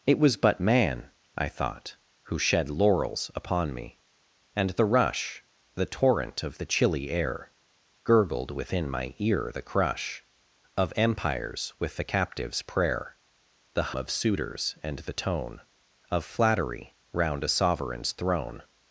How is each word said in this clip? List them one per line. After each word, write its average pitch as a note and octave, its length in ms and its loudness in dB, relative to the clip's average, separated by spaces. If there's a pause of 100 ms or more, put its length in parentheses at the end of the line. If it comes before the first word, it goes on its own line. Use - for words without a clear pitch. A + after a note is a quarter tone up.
It C3+ 120 6
was C3+ 180 6
but - 220 4
man, D#2+ 500 2 (280)
I D2 100 0
thought, - 500 -6 (260)
who - 160 -4
shed D#2 300 2
Laurels D2+ 680 2
upon F2 360 -2
me: A#1+ 280 -10 (560)
and F#2+ 160 0
the A2 140 2
rush G#2 580 0 (320)
The F#2 100 0
torrent F2 560 0
of D2 160 -6
the - 80 -4
chilly D2+ 460 0
air D#2 400 -2 (520)
Gurgled D#2+ 460 4
within C#2 400 -2
my C2 300 -4
ear E2 340 0
the C#2 80 -6
crush - 640 -2 (500)
Of F#2 200 2
empires D2+ 840 -2
with - 200 -4
the - 60 -4
captive's - 600 -4
prayer - 540 -2 (580)
The E2 200 -2
of C2 140 -4
suitors - 760 -2
and D2+ 140 -4
the - 160 -10
tone B1 480 -4 (480)
Of F2 160 -2
flattery F2+ 720 -2 (160)
'round D2+ 300 0
a D2+ 60 -2
sovereign's C2+ 640 -2
throne. D2+ 500 -2 (280)